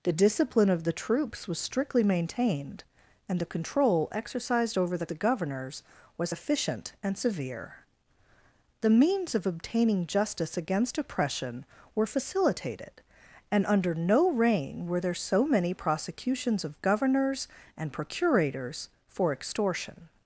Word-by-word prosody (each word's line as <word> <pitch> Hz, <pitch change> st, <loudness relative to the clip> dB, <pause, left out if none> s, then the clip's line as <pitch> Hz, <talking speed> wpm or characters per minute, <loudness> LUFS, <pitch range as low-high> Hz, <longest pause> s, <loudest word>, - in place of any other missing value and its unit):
The 175 Hz, -, +1 dB
discipline 210 Hz, -, +4 dB
of 170 Hz, -3 st, 0 dB
the 165 Hz, 0 st, 0 dB
troops 235 Hz, -, -2 dB
was 170 Hz, -3 st, -3 dB
strictly 260 Hz, -3 st, +1 dB
maintained, 180 Hz, -, -1 dB, 0.4 s
and 185 Hz, -2 st, 0 dB
the 170 Hz, -, -2 dB
control 175 Hz, -, +1 dB
exercised 235 Hz, +1 st, -1 dB
over 180 Hz, -1 st, +1 dB
the 170 Hz, -, -4 dB
the 170 Hz, -, -5 dB
governors 150 Hz, -, -2 dB, 0.4 s
was 170 Hz, +1 st, -2 dB
efficient 285 Hz, +12 st, -2 dB
and 195 Hz, -1 st, -2 dB
severe. 140 Hz, -, -4 dB, 1.1 s
The 220 Hz, -, +3 dB
means 325 Hz, -, +5 dB
of 215 Hz, -, 0 dB
obtaining 195 Hz, +1 st, +1 dB
justice 200 Hz, -4 st, -1 dB
against 195 Hz, -, 0 dB
oppression 130 Hz, -, -3 dB, 0.3 s
were 215 Hz, 0 st, +2 dB
facilitated, 275 Hz, -, -2 dB, 0.5 s
and 205 Hz, -2 st, +3 dB
under 195 Hz, -4 st, +3 dB
no 210 Hz, -, +4 dB
reign 225 Hz, -, +1 dB
were 175 Hz, +1 st, -1 dB
there 180 Hz, -1 st, -1 dB
so 195 Hz, +7 st, +2 dB
many 185 Hz, -, +2 dB
prosecutions 195 Hz, -, -2 dB
of 150 Hz, -1 st, -10 dB
governors 270 Hz, +6 st, +2 dB, 0.3 s
and 155 Hz, -3 st, -6 dB
procurators 150 Hz, -, 0 dB, 0.2 s
for 175 Hz, -6 st, 0 dB
extortion. 180 Hz, +2 st, -4 dB
195 Hz, 130 wpm, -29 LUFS, 165-235 Hz, 1.1 s, means